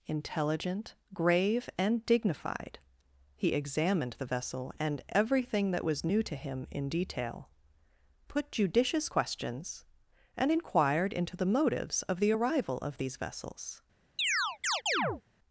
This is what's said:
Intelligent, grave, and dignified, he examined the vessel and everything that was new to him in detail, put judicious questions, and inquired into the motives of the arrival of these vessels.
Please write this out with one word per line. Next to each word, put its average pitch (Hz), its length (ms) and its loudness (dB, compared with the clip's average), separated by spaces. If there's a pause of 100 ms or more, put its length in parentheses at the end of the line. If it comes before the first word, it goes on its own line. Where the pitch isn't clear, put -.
Intelligent, 160 880 -2 (180)
grave, 185 640 2
and 220 280 0
dignified, - 760 0 (560)
he - 180 2
examined 147 640 0
the 135 80 -4
vessel 127 520 -4
and 151 320 -2
everything 220 640 2
that 185 120 0
was 156 200 0
new 196 200 2
to - 120 -4
him 131 340 -6
in 139 200 -4
detail, 135 600 -4 (760)
put - 240 -4
judicious 233 580 2
questions, - 760 -4 (520)
and 277 140 2
inquired 180 600 2
into 175 240 -2
the 180 100 0
motives 247 560 2
of 180 180 -2
the 208 120 4
arrival 220 480 0
of 143 180 -6
these 131 200 -4
vessels. - 680 -10 (1700)